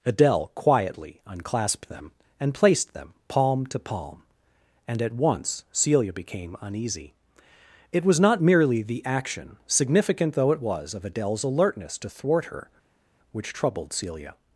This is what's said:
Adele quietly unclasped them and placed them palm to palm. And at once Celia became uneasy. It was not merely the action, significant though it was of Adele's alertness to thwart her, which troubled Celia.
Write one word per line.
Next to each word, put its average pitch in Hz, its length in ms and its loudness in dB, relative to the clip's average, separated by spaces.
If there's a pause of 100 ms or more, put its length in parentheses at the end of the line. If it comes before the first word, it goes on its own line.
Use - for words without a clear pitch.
Adele 117 520 4
quietly 95 720 0
unclasped 101 600 -4
them 73 240 -14 (280)
and 139 160 -2
placed - 380 4
them 71 200 -14 (140)
palm 135 400 0
to - 120 -6
palm. 76 440 -8 (640)
And 117 140 -2
at 117 120 -2
once 117 580 0
Celia 131 420 2
became 90 460 -10
uneasy. 101 540 -8 (800)
It 175 140 0
was 180 140 6
not 202 220 6
merely 160 400 4
the 117 240 -6
action, 131 520 -6 (100)
significant 160 680 2
though 135 180 2
it 147 100 0
was 85 320 -6
of 98 120 -10
Adele's 104 380 -4
alertness 139 560 -2
to 104 100 -10
thwart 156 360 -2
her, - 240 -14 (640)
which - 220 -8
troubled 90 400 -2
Celia. 80 420 -8 (200)